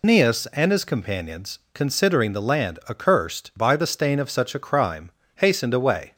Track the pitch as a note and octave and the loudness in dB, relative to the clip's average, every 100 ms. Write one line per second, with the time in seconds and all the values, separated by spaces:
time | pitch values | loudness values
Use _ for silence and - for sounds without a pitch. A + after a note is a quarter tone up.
0 | G#3 A3+ A#2+ A2+ - C#3+ E3+ G3+ - B2+ | 6 6 6 2 -4 -2 0 0 -2 -4
1 | F#2 G2 D#2+ E2 G2 - _ - C#3+ - | -2 -6 -6 -10 -12 -16 _ -4 -4 0
2 | G3 D#3+ G#2+ G2+ G#2+ D3 G2+ E2 - A#2 | 2 2 0 0 -2 -2 -2 -6 -12 -2
3 | - F3 E2 - - - A#2 D3 E3 - | 2 2 0 -10 -14 0 2 2 0 -2
4 | D3 C#3+ C3+ - B2 C3+ - C#3+ G#2 D#2 | 0 0 -2 -4 -4 -6 -2 0 0 -4
5 | F2 _ _ _ G3 F#3+ A#2+ B2+ C3 F2+ | -14 _ _ _ 0 2 0 2 2 0
6 | - | -4